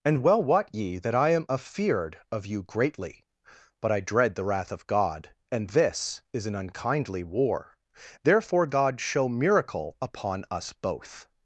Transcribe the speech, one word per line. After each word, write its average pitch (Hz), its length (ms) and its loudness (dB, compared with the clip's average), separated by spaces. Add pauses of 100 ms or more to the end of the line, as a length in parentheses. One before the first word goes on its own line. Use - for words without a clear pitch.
And 147 200 2
well 202 180 6
wot 160 320 2
ye 98 240 -4
that 113 160 -2
I 135 160 4
am 165 180 2
afeard 131 680 -2 (140)
of 104 160 -6
you 101 160 -4
greatly, 107 600 -4 (580)
but 110 100 0
I 104 80 2
dread 107 340 2
the 95 100 -6
wrath 95 280 -2
of 95 160 -10
God, 87 420 0 (220)
and 107 180 -4
this 113 540 0 (100)
is 110 140 -4
an 104 80 -4
unkindly 98 680 -4
war, 95 520 -2 (480)
therefore 180 420 4
God 135 340 0
show 131 300 0
miracle 120 720 0
upon 98 480 -6
us - 240 -6
both. - 540 -6 (180)